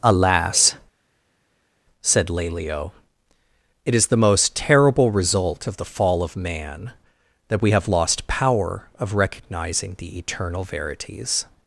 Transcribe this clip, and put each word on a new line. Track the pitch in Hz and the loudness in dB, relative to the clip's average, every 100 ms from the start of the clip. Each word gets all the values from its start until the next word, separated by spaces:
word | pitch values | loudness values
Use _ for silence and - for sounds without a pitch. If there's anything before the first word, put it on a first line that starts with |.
Alas," | 120 92 92 90 85 - - - _ _ _ _ _ _ _ _ _ _ _ _ | 4 4 4 2 0 2 2 0 _ _ _ _ _ _ _ _ _ _ _ _
said | - - 85 | 0 0 0
Lelio," | 85 85 85 80 76 73 - _ _ _ _ _ _ _ _ - | -4 -4 -6 -6 -6 -8 -12 _ _ _ _ _ _ _ _ 0
it | |
is | 117 - | 0 2
the | 117 | 4
most | 107 98 - - | 4 4 0 -4
terrible | - 143 143 135 123 | 4 6 6 4 2
result | 101 90 98 90 85 - | 2 0 0 -2 -4 -10
of | 101 | -10
the | - | -10
fall | - 95 87 | 0 0 2
of | 85 98 | -2 -6
man, | 87 82 76 73 107 - _ _ _ _ _ | -8 -8 -10 -12 -16 -18 _ _ _ _ _
that | 107 | 0
we | 107 | 2
have | 101 107 | 2 2
lost | 90 82 - - | 0 2 -2 -4
power | - 135 117 87 92 - _ | 0 2 0 -2 -6 -12 _
of | 104 101 | -4 0
recognizing | 95 - _ 87 82 82 95 92 | 0 -4 _ -8 -6 -6 -8 -12
the | 85 90 | -12 -10
eternal | - - 90 87 | -10 -6 -6 -6
verities." | 92 76 76 71 - - - - - _ | -6 -8 -8 -10 -12 -12 -6 -6 -6 _